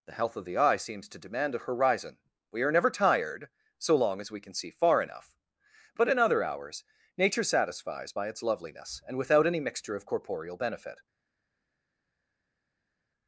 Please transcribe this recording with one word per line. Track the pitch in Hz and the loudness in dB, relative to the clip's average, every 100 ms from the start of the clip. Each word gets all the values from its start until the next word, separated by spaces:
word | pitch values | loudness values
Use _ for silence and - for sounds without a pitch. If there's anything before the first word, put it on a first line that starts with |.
The | - | -12
health | 78 113 | -4 -4
of | 110 | -4
the | 90 95 | -6 0
eye | 143 104 | 2 2
seems | - 104 - | -2 -12 -12
to | 90 | -16
demand | 92 117 147 | -8 -4 -2
a | 120 | -4
horizon. | - 120 131 110 80 65 _ _ _ | -4 2 4 2 -4 -16 _ _ _
We | 113 | -2
are | 139 | 2
never | 160 240 | 4 2
tired, | - 196 113 78 73 143 _ _ _ | 2 4 4 0 -8 -14 _ _ _
so | - | 2
long | 151 113 95 | 4 4 0
as | 104 | -6
we | 107 | -10
can | 101 | -8
see | - 87 | -8 -10
far | _ 170 135 | _ 4 6
enough. | 85 55 - _ _ _ _ - _ | 2 -8 -18 _ _ _ _ -20 _
But | - 233 | -2 0
in | 254 | 4
other | 226 131 | 4 4
hours, | 85 71 71 - _ _ _ - | 0 -4 -8 -14 _ _ _ 0
Nature | 180 - | 0 2
satisfies | 208 143 95 - - 71 65 | 0 2 0 -4 -8 -8 -6
by | 104 104 | -6 -6
its | 110 | -4
loveliness, | 113 98 82 71 - - - | -2 -2 -4 -12 -14 -14 -8
and | 127 | -6
without | 131 151 156 | 4 4 4
any | 170 | 0
mixture | 131 - - | -4 -6 -6
of | 101 | -8
corporeal | - 113 - 87 82 90 | -4 -6 -4 -8 -6 -4
benefit. | 123 95 - - _ _ _ _ _ _ _ _ _ _ _ _ _ _ _ _ _ _ _ _ _ _ | -4 -4 -10 -14 _ _ _ _ _ _ _ _ _ _ _ _ _ _ _ _ _ _ _ _ _ _